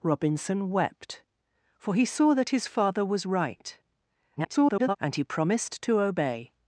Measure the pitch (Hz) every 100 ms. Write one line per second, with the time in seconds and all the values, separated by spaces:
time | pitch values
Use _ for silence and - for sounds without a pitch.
0 | 170 147 156 151 - 196 196 190 160 _
1 | - - _ _ _ _ _ _ - 196
2 | 254 - 302 269 254 262 - - 196 196
3 | 202 202 185 185 147 - - - _ _
4 | _ _ _ - 165 - 285 202 254 202
5 | 147 143 139 - 160 233 - - - 214
6 | 202 180 143 117 120 _